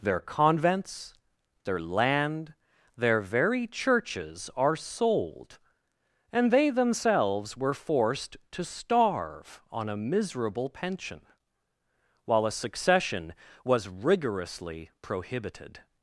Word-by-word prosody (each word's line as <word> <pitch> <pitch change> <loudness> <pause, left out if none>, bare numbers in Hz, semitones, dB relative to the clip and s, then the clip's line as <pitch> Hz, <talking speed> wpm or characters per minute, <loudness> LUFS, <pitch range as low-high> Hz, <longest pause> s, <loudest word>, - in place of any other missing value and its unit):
Their - - 0
convents, 165 +5 +1 0.5
their 90 - -3
land, 145 - 0 0.4
their 115 -2 +3
very 205 - +1
churches 215 - -1
are 140 +5 +3
sold, 210 +8 -2 0.7
and 240 0 +3
they 280 +4 +6
themselves 215 - +1
were 135 +3 -1
forced 130 - -1
to 180 - -6
starve 185 - 0
on 110 -1 -5
a 105 - -5
miserable 125 - -2
pension, 180 +6 -8 1.0
while 110 -2 +3
a 110 - 0
succession 105 - +1 0.3
was 120 -5 +2
rigorously 95 - -2
prohibited. 105 +5 -8
135 Hz, 95 wpm, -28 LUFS, -, 1.0 s, they